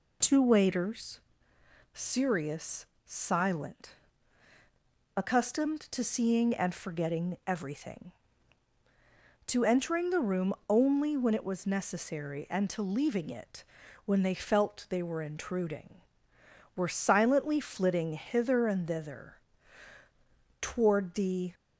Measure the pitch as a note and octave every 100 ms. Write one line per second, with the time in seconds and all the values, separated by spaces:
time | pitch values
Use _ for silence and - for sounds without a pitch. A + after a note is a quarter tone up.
0 | _ _ - C#4 B3+ G#3+ F#3+ F3 F#3 A#3
1 | - - _ _ _ _ _ - _ -
2 | - B3 C4+ G3 D3+ D#3+ - - - _
3 | - - - F3 F#3+ E3 - - - -
4 | _ _ _ _ _ - _ _ _ _
5 | _ - F#3 B3 A#3 - D#4 D#4 - -
6 | A#3 - A#3 A#3 A#3 - F3+ - G3 E3+
7 | D#3+ E3 F3 E3+ - E3+ C#3 D3 - -
8 | F3+ _ _ _ _ _ _ _ _ _
9 | _ _ _ _ - B3 A3 B3 - E4+
10 | F4 F4 A3 F#3 F#3 - - G#3+ C4+ C#4
11 | D4 D4 A#3+ G#3+ F#3+ F#3 G3 G3 - F3+
12 | - D#3 C#3+ C#3+ D3 F#3 G3+ - G3 G#3
13 | D4+ G3+ D3+ A#2 - - - - - -
14 | - G3 F#3+ F3+ - G#3 G#3 - - F#3
15 | E3+ D#3+ D3+ D3+ - F3+ E3+ D3+ - F#3
16 | _ _ _ _ - - - - F3 -
17 | - G3+ A#3 C#4 D4+ D4+ - - F#3 F3
18 | D#3+ D#3 - A#3+ A#3+ B3+ A#3 F#3+ E3 D#3+
19 | D3+ A#2 - - _ _ _ - - -
20 | _ _ _ _ _ _ - - G#3+ G3+
21 | F#3 G#3 F#3+ F#3 F3+ - _